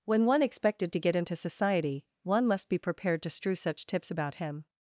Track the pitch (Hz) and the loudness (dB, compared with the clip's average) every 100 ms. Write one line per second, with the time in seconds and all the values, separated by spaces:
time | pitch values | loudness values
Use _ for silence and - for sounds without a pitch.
0 | - 220 226 285 277 - 208 - 175 175 | 2 4 6 4 2 2 0 2 -2 2
1 | 170 175 175 170 170 - 202 185 156 139 | 2 0 -2 -4 -6 -2 0 2 0 -6
2 | _ _ 185 208 247 190 - 180 - 170 | _ _ 0 2 2 0 0 -2 -2 -2
3 | 190 165 165 - 196 185 170 151 - 180 | -2 -2 -2 -4 -4 -2 -4 -4 -4 -4
4 | - 165 147 - 156 147 - _ _ | -4 -4 -4 -4 -8 -8 -12 _ _